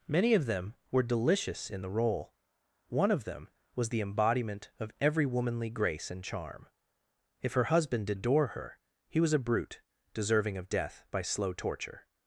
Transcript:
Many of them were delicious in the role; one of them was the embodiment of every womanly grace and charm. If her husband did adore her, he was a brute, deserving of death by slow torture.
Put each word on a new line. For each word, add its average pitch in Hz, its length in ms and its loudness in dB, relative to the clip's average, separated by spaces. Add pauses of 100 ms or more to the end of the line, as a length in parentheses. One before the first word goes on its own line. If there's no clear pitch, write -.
Many 202 260 4
of 160 140 4
them 101 260 -2 (180)
were 127 120 4
delicious 120 640 0
in 95 140 -6
the 95 80 -4
role; 104 440 0 (540)
one 165 240 2
of 143 140 0
them 76 240 -8 (260)
was 120 140 0
the 113 120 0
embodiment 107 800 0
of 107 220 -6
every 151 240 2
womanly 120 440 -2
grace 101 400 -2
and 92 140 -8
charm. - 440 -8 (760)
If - 140 -4
her 123 100 4
husband 147 420 0
did 101 120 -2
adore 120 360 2
her, - 300 -10 (300)
he 160 120 0
was 156 120 4
a 151 60 4
brute, 117 420 0 (320)
deserving 104 460 2
of 92 100 -8
death 87 420 -2
by 95 120 -2
slow 95 320 -2
torture. - 520 -6 (200)